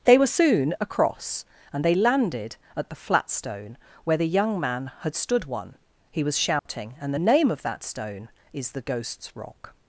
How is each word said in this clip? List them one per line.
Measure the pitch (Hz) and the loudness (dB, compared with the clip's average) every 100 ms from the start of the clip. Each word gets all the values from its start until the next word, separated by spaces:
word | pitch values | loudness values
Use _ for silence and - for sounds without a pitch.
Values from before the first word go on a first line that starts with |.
They | - 262 | 8 8
were | 269 | 6
soon | - 330 190 135 - | 4 4 4 2 -2
across | - - 160 - - - - - - | -4 2 0 0 -10 -12 -12 -20 -8
and | 143 | -2
they | 160 | 2
landed | 175 226 269 208 127 110 - _ | 2 2 2 0 -2 -8 -12 _
at | - - | -8 -8
the | |
flat | - - 185 - | -12 0 0 0
stone | - 127 101 104 120 - - | -8 -8 -10 -12 -16 -20 -8
where | - 160 | 0 0
the | 165 | 2
young | 185 214 202 | 2 2 0
man | 139 123 131 - | -2 -4 -6 -6
had | 165 | -6
stood | - - 240 | -6 -2 -2
one | 147 117 92 - _ _ _ | 0 -8 -8 -18 _ _ _
he | - | -4
was | 147 143 | -2 -2
shouting, | - 151 - - 107 135 | 0 -2 -4 -12 -12 -8
and | 143 | -6
the | 143 | 0
name | 185 285 285 | 4 4 4
of | 147 | 0
that | 127 107 | -6 -8
stone | - - 107 98 110 _ _ | -10 -8 -8 -10 -14 _ _
is | 143 127 | -10 -8
the | 135 | -8
Ghost's | 123 123 113 - - 120 | -4 -6 -6 -12 -16 -14
Rock. | - - - _ | -16 -16 -20 _